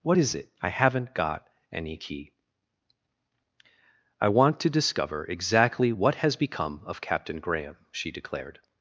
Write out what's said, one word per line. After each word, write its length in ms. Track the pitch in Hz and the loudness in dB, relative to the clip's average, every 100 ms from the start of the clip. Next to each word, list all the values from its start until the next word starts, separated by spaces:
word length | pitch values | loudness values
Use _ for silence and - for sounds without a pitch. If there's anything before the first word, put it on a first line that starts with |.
"What 140 | - 185 | 4 4
is 180 | 135 | 4
it? 140 | 71 - _ | -2 -10 _
I 80 | 92 | -4
haven't 440 | - 131 127 123 | 2 2 2 -4
got 320 | - 80 76 _ _ _ | -2 -2 -2 _ _ _
any 280 | - 80 78 | -10 -8 -10
key." 340 | - 73 73 _ _ _ _ _ _ _ _ _ _ _ _ _ _ _ _ _ _ _ | -10 -10 -12 _ _ _ _ _ _ _ _ _ _ _ _ _ _ _ _ _ _ _
"I 120 | 104 | 4
want 280 | 107 135 151 | 6 6 4
to 100 | 165 | 0
discover 560 | 151 - - 71 76 80 | 0 0 -2 -4 -6 -6
exactly 680 | 87 92 113 113 - 123 | -6 2 4 4 4 0
what 320 | 107 110 - | 4 0 2
has 140 | 156 | -2
become 480 | - 143 - 78 73 | 0 -4 -2 -6 -6
of 160 | - - | -10 -10
Captain 400 | - 80 - 80 | -4 -4 -4 -8
Graham," 380 | 82 82 73 76 _ | -4 -4 -4 -14 _
she 200 | - 82 | -10 -8
declared. 480 | - - 73 67 71 _ _ | -10 -10 -10 -10 -16 _ _